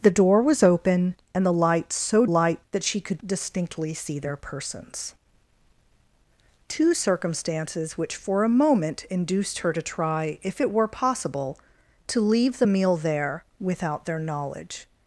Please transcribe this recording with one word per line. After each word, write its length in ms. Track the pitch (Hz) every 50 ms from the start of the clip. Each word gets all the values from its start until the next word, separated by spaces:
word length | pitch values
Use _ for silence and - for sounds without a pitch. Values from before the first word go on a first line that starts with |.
The 100 | - 208
door 300 | 175 - 190 185 196 214
was 220 | 240 294 302 - -
open, 520 | 180 175 170 - 190 180 180 180 180 180 _ _ _ -
and 120 | 180 190
the 80 | 185 175
light 400 | 170 165 165 165 170 - _ -
so 320 | - - - - 214 247
light, 400 | 214 170 165 165 170 165 - _ _
that 140 | - 196 -
she 160 | - - 208
could 220 | - - 196 - -
distinctly 680 | 185 196 180 - - - 185 175 165 - 165 160 156 160
see 260 | - - - 147 143
their 160 | 143 143 143
persons 800 | 143 - - - 139 - - - 101 - - - - - - - _ _ _ _ _ _ _ _ _ _ _ _ _ _ _ _ _ _ _ _ _ _ _ _ _ _ _ _ _ _
two 260 | _ - - 311 330 339
circumstances 1040 | - - 208 185 170 - 170 160 - - - 160 156 160 - - 170 160 156 -
which 180 | - 165 - -
for 280 | - - - 190 196 214
a 60 | 226
moment 540 | 233 247 294 311 285 202 156 156 - - - -
induced 500 | 190 180 175 156 185 196 196 - - -
her 120 | - 175
to 100 | 156 165
try 560 | 156 - - - 165 160 156 160 160 156 156 - -
if 180 | 190 - -
it 80 | 285 -
were 180 | 196 220 220
possible 720 | 214 - - 254 254 254 - - - - 139 135 131 - - _ _ _ _ _ _ _ _ _
to 140 | - - 233
leave 400 | 214 208 220 233 240 269 240 -
the 80 | 254
meal 320 | 208 196 190 190 185 180
there 460 | 160 156 165 151 147 147 143 139 170 _ _ _
without 460 | _ 190 185 180 - 185 156 151 - -
their 160 | 180 165 160
knowledge. 680 | 160 160 151 147 143 139 - - 160 180 - - - _ _ _ _